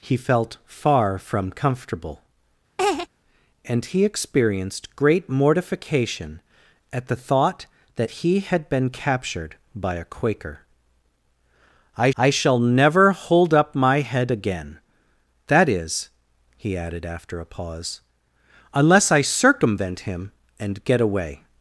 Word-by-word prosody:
He 130 - -2
felt 120 -3 -1
far 120 -11 +1
from 95 -1 -5
comfortable, 135 +3 -5 1.4
and 120 0 -3
he 185 +10 +1
experienced 110 - -2
great 155 +6 +2
mortification 140 - -1 0.5
at 125 0 -7
the 125 - -3
thought 135 +1 0 0.3
that 115 -2 -3
he 180 +4 0
had 180 -5 -3
been 130 -2 -1
captured 125 - -4 0.2
by 95 -3 -5
a 85 -1 -9
Quaker. - - -7 1.3
"I 125 +4 +3
I 130 +3 +4
shall 140 -2 +3
never 150 +11 +6
hold 175 -2 +3
up 150 0 +3
my 135 +1 +3
head 125 -1 -2
again 90 -9 -5 0.7
that - - +6
is," 80 -6 -3 0.5
he 95 +7 -6
added 85 0 -9
after 85 +1 -11
a 80 - -11
pause, 85 -6 -10 0.7
"unless 185 +8 +6
I 150 -3 +6
circumvent 105 - +2
him 95 0 -9 0.3
and 100 -1 -8
get 125 -3 +2
away." 95 -10 -3
125 Hz, 120 wpm, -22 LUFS, 95-145 Hz, 1.4 s, never